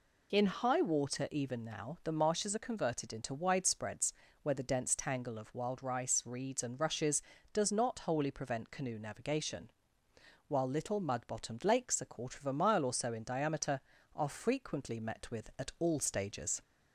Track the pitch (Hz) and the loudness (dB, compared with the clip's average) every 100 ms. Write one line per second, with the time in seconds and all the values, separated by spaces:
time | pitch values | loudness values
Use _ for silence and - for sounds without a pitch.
0 | _ _ _ 202 202 - 240 320 262 151 | _ _ _ 4 4 4 2 4 4 2
1 | 139 - 143 147 135 120 113 101 107 170 | 2 -2 -2 -2 -2 -4 -6 -8 -8 -6
2 | - 156 156 170 202 208 - 220 127 120 | -4 4 4 4 -2 -4 -4 0 0 0
3 | 113 113 - 139 180 185 - - 104 - | -6 -8 -6 -2 2 4 4 0 -4 -2
4 | - - - _ 151 139 127 127 127 - | -4 -4 -20 _ -2 0 0 0 0 -2
5 | 151 131 123 110 107 123 123 127 131 127 | 0 -2 -4 -8 -8 -4 -4 -2 -2 -2
6 | 127 - 120 123 135 131 120 127 156 - | 0 -2 -2 -6 -4 -4 -4 0 0 4
7 | 151 147 - - - 214 208 208 240 - | 2 2 -2 -20 -2 2 4 4 2 0
8 | - 156 143 - 131 117 - - 131 113 | 0 2 2 -2 -4 -4 -4 -6 -6 -6
9 | 107 104 - 151 - 90 - _ _ _ | -8 -8 -2 -2 -2 -6 -12 _ _ _
10 | _ - - - _ 139 131 147 - 208 | _ -20 -20 -20 _ 0 2 0 0 -2
11 | 160 120 - 113 - 113 185 247 240 - | 0 -2 -2 -8 -6 0 4 4 4 -4
12 | - - 123 - 143 139 196 202 131 - | -2 -8 -8 -4 -2 2 4 4 2 0
13 | 123 113 113 127 151 160 - 139 _ - | -2 -4 -4 -2 0 0 0 -2 _ -20
14 | _ - 143 - - 269 - 151 - 117 | _ -2 -2 0 0 -2 -2 -6 -4 -4
15 | 110 - - 113 - - 127 - 170 151 | -4 -6 -6 -8 -8 -8 -10 0 2 2
16 | - 107 98 - - - _ _ _ | 0 0 -2 -4 -4 -4 _ _ _